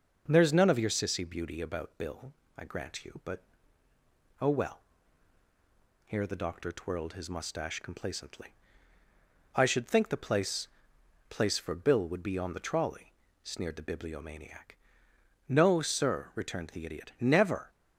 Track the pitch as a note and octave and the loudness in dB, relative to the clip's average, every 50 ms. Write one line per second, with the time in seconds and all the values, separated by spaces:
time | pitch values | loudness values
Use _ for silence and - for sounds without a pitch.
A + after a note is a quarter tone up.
0 | _ _ _ _ _ - D3 E3 E3+ D3+ D3+ E3+ F#3+ F#3+ C#3+ A#2+ A2 G#2 - - | _ _ _ _ _ 6 8 8 8 8 8 6 8 8 6 4 2 2 0 0
1 | G#2+ F#2 - - F2+ E2+ E2+ E2+ E2 D#2 D2+ D#2+ E2 D#2 E2 D#2+ D#2 - _ _ | 0 -2 -2 -4 -4 -4 -4 -6 -4 -4 -4 -6 -6 -4 -4 -6 -6 -8 _ _
2 | F2 D2+ C2+ - - C3 - _ _ _ _ - E2+ D#2+ - E2+ C#2 - - - | -6 -6 -6 -10 -14 -18 -18 _ _ _ _ -16 -14 -8 -8 -8 -8 -8 -12 -12
3 | - - - - _ E2 F#2 - _ _ _ _ _ _ _ _ _ _ _ _ | -12 -12 -16 -10 _ -8 -8 -8 _ _ _ _ _ _ _ _ _ _ _ _
4 | _ _ _ _ _ _ _ _ B2+ C#3+ D3 B2+ F#2 D#2 - - _ _ _ _ | _ _ _ _ _ _ _ _ 0 2 2 2 0 -2 -4 -14 _ _ _ _
5 | _ _ _ _ _ _ _ _ _ _ _ _ _ _ _ _ _ _ _ _ | _ _ _ _ _ _ _ _ _ _ _ _ _ _ _ _ _ _ _ _
6 | _ _ - G#2 G2+ F#2 G2 F2+ F#2 E2 E2 - - F2 E2+ - - - F2+ E2+ | _ _ -2 -2 -2 -2 -2 -4 -4 -4 -4 -4 -8 -8 -8 -6 -6 -4 -4 -4
7 | D#2+ E2 - F#2+ E2 E2 F2+ E2 D#2+ - - - D#2 D#2+ - - - - F2 - | -4 -6 -8 -8 -8 -6 -6 -6 -6 -6 -8 -6 -6 -6 -8 -8 -10 -10 -12 -6
8 | - G2 - - - - - - - - _ _ _ _ _ - _ _ _ _ | -6 -6 -6 -6 -12 -14 -18 -20 -20 -20 _ _ _ _ _ -20 _ _ _ _
9 | _ _ _ _ _ _ _ _ _ _ _ - C3 B2+ - C3+ A#2 - - A3+ | _ _ _ _ _ _ _ _ _ _ _ 4 4 4 4 0 0 2 2 2
10 | G#3+ - - - - - A2 G2+ F#2+ - - - - - _ _ _ _ _ _ | 2 2 -4 -6 -2 0 0 0 2 0 -4 -6 -8 -10 _ _ _ _ _ _
11 | _ _ _ _ _ _ - - A2+ G2+ - - - - E2+ F2 - D3 C#3 A2 | _ _ _ _ _ _ -2 0 0 0 0 -2 -4 -6 -8 0 4 4 4 4
12 | F2+ D#2+ F2+ F2+ F2 G2+ F#2+ F#2 F#2 F2+ E2+ E2 - - - E3 D#3 - - - | 2 -2 -6 -6 -4 -4 -2 -2 -2 -4 -6 -6 -6 -2 -2 0 0 -2 -4 -8
13 | - _ _ _ _ _ _ _ _ - - - F#2+ E2 D2+ D2+ D#2 - E2+ D#2+ | -20 _ _ _ _ _ _ _ _ -12 -8 -6 -6 -6 -6 -8 -8 -8 -8 -6
14 | E2 E2 D#2 D2 D2 D#2 D#2 D#2 D2+ - - - - - - _ _ _ _ _ | -6 -8 -8 -8 -10 -12 -12 -12 -14 -16 -18 -20 -20 -20 -20 _ _ _ _ _
15 | _ _ _ _ _ _ _ _ _ - C3 D3 E3 G3 F3+ E3 C#3+ - - - | _ _ _ _ _ _ _ _ _ 2 4 6 6 6 6 4 2 -2 0 2
16 | D3 C3 F#2+ C#2+ D2 - _ A2+ G2 - - F#2 E2 D#2+ - F2 D#2+ D#2+ D#2 - | 2 2 2 0 -4 -8 _ -6 -6 -4 -6 -6 -8 -8 -10 -10 -8 -8 -10 -10
17 | - - - _ A#2+ B2 D3 F3+ G#3+ F3+ A#2+ - - - _ _ _ _ _ | -12 -16 -8 _ 4 6 6 6 6 4 0 -6 -6 -14 _ _ _ _ _